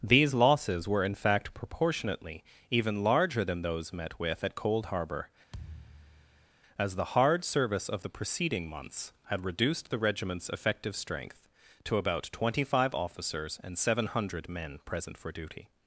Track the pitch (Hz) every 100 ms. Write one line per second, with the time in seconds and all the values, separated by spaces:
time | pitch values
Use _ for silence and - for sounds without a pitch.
0 | 104 123 147 127 123 147 - 87 92 104
1 | 95 101 107 101 - - - - 165 156
2 | 107 - 82 80 _ - _ 120 110 104
3 | 104 135 180 120 92 87 85 82 82 87
4 | 82 - 85 80 98 - 107 110 107 92
5 | 80 73 - _ _ - - - - -
6 | - - _ _ _ _ _ - 101 92
7 | 87 131 135 170 - 147 120 98 - 98
8 | 110 - 131 - 170 101 80 76 65 -
9 | - _ - 98 92 87 120 165 - 117
10 | 107 101 95 90 - - - - 110 98
11 | - 73 - - _ _ - - - 107
12 | 92 85 - - 117 127 135 131 131 101
13 | 87 - - 80 78 - 92 87 - 113
14 | 110 117 101 85 - 87 80 69 - 85
15 | - - 82 82 80 - - _